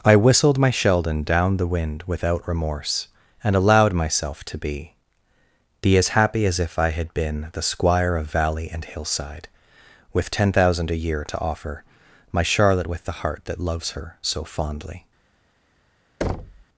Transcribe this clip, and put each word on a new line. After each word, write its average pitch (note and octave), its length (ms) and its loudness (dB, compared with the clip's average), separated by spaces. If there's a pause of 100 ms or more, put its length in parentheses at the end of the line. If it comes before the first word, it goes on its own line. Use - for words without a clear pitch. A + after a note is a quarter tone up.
I G#2+ 120 8
whistled C3 420 6
my C3+ 140 4
Sheldon E2 500 2
down F2 360 2
the F2+ 100 0
wind D#2+ 400 -2
without F2 400 -2
remorse, D#2 600 -4 (360)
and G2+ 120 2
allowed G#2 380 6
myself D#2+ 520 -4
to - 120 -10
be D2 380 -8 (840)
be F#2+ 160 4
as F#2 120 2
happy A2 360 2
as F2+ 140 0
if E2+ 180 -4
I E2 140 0
had D#2+ 200 -6
been D2+ 420 -4
the F2+ 100 -8
squire F2 520 0
of D#2 140 -4
valley D#2+ 420 -2
and D#2+ 140 -10
hillside, D2+ 640 -10 (680)
with F2+ 160 -2
ten G2+ 220 2
thousand F2 400 2
a E2 40 0
year D#2+ 280 -4
to - 160 -8
offer D#2 440 -8 (480)
my F2 120 0
Charlotte F#2+ 440 2
with E2+ 180 -8
the - 180 -8
heart - 220 -4
that E2 140 -8
loves E2 320 -4
her D#2+ 300 -12
so - 220 -6
fondly. D#2 640 -8 (1700)